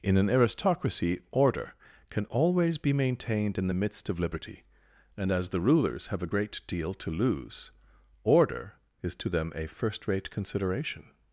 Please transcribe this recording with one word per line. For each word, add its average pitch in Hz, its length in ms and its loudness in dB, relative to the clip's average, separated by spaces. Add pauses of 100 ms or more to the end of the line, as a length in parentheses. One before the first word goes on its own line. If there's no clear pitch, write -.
In 98 140 6
an 98 140 4
aristocracy 120 880 2 (100)
order 120 460 0 (340)
can 110 160 -2
always 170 540 2
be 143 160 0
maintained 117 640 0
in 95 100 0
the 92 60 0
midst 98 400 -2
of 85 80 -2
liberty, 82 460 -4 (520)
and 95 140 0
as 92 180 0
the 92 120 0
rulers 101 480 2
have 92 120 -4
a 87 120 -6
great 101 360 -4
deal 87 280 -4
to - 180 -6
lose 80 580 -2 (540)
order 110 500 2 (280)
is 87 120 -4
to - 160 -4
them 82 240 0
a 80 140 -6
first - 400 -4
rate 95 240 -2
consideration. 98 840 -4 (180)